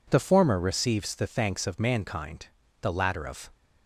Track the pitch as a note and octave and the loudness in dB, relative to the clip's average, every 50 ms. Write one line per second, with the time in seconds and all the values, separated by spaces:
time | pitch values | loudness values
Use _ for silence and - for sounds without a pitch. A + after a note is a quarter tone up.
0 | _ - - E3+ - - F#3 G3 F#3 C#3+ G2+ F2+ E2+ F#2 F2+ - - B2 A2+ G#2 | _ 2 2 2 4 6 6 6 6 6 4 2 2 0 0 0 0 0 0 0
1 | - - - - A2 - - C3+ A2+ G2+ F#2 - - - F2+ - G#2+ B2 B2+ A2 | -2 -6 -6 -6 -6 -4 -2 -2 -2 -2 -2 -2 -6 -6 -2 -2 0 0 0 -2
2 | F#2 - - E2+ D2+ D#2 D#2 - - - _ _ _ _ _ _ - G2+ E2 F2+ | -4 -4 -8 -8 -8 -10 -12 -16 -18 -20 _ _ _ _ _ _ -4 -4 0 0
3 | F#2+ F#2 F2 E2+ D2 C2 B1+ - - - - _ _ _ _ _ _ | 0 0 0 -4 -8 -10 -12 -14 -16 -20 -20 _ _ _ _ _ _